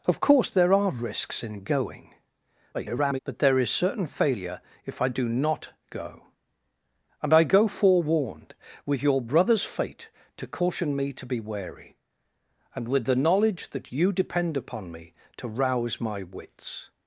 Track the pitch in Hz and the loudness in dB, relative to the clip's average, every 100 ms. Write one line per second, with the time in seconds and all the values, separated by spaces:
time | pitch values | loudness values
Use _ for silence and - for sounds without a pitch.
0 | - - - 285 - 185 180 196 202 127 | 0 0 4 4 4 2 4 2 2 -2
1 | 117 - - - 110 104 95 143 98 - | -6 -6 -8 -8 -8 -10 -2 -2 -2 -8
2 | - _ _ _ _ _ _ 135 104 120 | -20 _ _ _ _ _ _ -8 -6 -2
3 | 143 135 - 117 139 131 120 - 185 233 | -2 -2 -6 0 2 4 0 0 -2 -2
4 | 156 - 156 113 90 87 _ _ - - | -6 0 0 0 -4 -10 _ _ -14 -2
5 | 131 127 120 120 151 151 - _ _ 101 | -2 0 -2 0 0 -2 -8 _ _ -10
6 | 85 - - _ _ _ _ _ _ _ | -10 -12 -20 _ _ _ _ _ _ _
7 | _ _ 147 156 156 196 220 - 196 185 | _ _ 4 4 6 6 4 4 4 4
8 | 151 160 120 80 - - - - - 135 | 4 0 0 -8 -16 -20 -20 -12 -4 2
9 | 143 135 117 147 185 226 - - 123 - | 2 2 4 2 4 2 0 -4 -4 -6
10 | - _ _ - 127 - 175 - 156 139 | -20 _ _ -12 -12 -2 -2 0 -2 -2
11 | 139 131 123 120 107 104 90 - - _ | -4 -6 -6 -4 -4 -6 -6 -10 -18 _
12 | _ _ _ _ _ _ _ 135 117 135 | _ _ _ _ _ _ _ -8 0 0
13 | 117 127 151 196 220 185 - - - 147 | 2 2 4 4 2 0 -8 -10 -6 0
14 | 185 185 185 175 175 143 - 117 92 82 | 0 2 0 0 0 -4 -4 -8 -8 -12
15 | 85 _ _ - 120 110 131 127 120 - | -14 _ _ -10 -8 -2 0 0 -2 -4
16 | 113 101 92 92 80 _ - - - _ | -4 -4 -8 -12 -14 _ -14 -14 -16 _